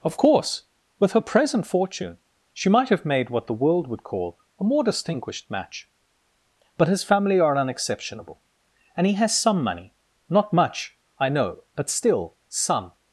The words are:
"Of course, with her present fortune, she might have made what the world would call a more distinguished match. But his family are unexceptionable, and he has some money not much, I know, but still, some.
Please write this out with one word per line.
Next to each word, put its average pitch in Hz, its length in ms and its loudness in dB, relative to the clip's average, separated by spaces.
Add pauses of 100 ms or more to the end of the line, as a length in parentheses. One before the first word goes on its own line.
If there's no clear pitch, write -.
"Of 160 140 -4
course, - 460 2 (360)
with 196 140 4
her 190 80 4
present 254 440 0
fortune, 180 540 -4 (360)
she - 160 -2
might 247 200 4
have - 160 2
made 135 240 0
what 120 180 -2
the 123 60 -4
world 147 340 2
would 113 160 -8
call 90 340 -6 (220)
a 190 40 -2
more 277 200 2
distinguished - 680 -4
match. - 400 -10 (880)
But 156 100 4
his 190 160 -2
family 202 360 2
are 147 180 4
unexceptionable, 120 840 -6 (540)
and 175 120 2
he 202 60 2
has 214 260 0
some 190 240 2
money 92 300 -6 (360)
not 208 240 2
much, - 420 0 (240)
I 135 100 0
know, 123 340 0 (120)
but 143 140 -4
still, 113 460 0 (140)
some. 104 440 -2 (200)